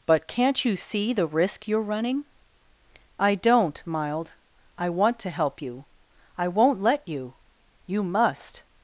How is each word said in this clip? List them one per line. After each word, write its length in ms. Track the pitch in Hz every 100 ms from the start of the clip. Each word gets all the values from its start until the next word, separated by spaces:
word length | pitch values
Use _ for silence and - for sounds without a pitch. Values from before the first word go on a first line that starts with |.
| -
"But 200 | 160 -
can't 380 | - 254 269
you 100 | 240
see 380 | 190 - 208 208
the 140 | 220 160
risk 400 | 156 185 - -
you're 140 | 214
running?" 440 | 208 214 233 269 285 _ _ _ _ _ _ - _ -
"I 160 | 202
don't 500 | 202 233 240 180 -
mild. 500 | - 160 151 151 165 - _ _ _ -
I 120 | 175
want 300 | 175 214 240
to 100 | 190
help 320 | 156 147 -
you." 220 | 135 123 - _ _ _ _ -
"I 100 | 180
won't 320 | 180 247 208
let 260 | 202 285
you." 280 | - 147 127 - _ _ _ _
"You 160 | - 202
must." 600 | 190 190 233 135 - - _ _